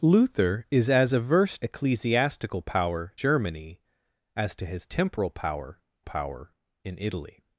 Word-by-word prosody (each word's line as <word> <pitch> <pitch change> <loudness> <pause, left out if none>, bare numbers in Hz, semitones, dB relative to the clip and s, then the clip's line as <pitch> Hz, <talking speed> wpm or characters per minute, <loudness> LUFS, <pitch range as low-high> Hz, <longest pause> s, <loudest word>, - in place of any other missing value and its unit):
Luther 160 - +5
is 125 -3 +4
as 130 -1 +5
averse 165 +11 +3
ecclesiastical 120 - 0
power 85 +1 -2
Germany 85 - -1 0.5
as 105 -4 -3
to 95 - -7
his 90 +1 -8
temporal 185 +2 -1
power - - -7 0.2
power 70 -1 -8 0.3
in 95 -2 -9
Italy. 95 -7 -7
115 Hz, 120 wpm, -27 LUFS, 90-140 Hz, 0.5 s, Luther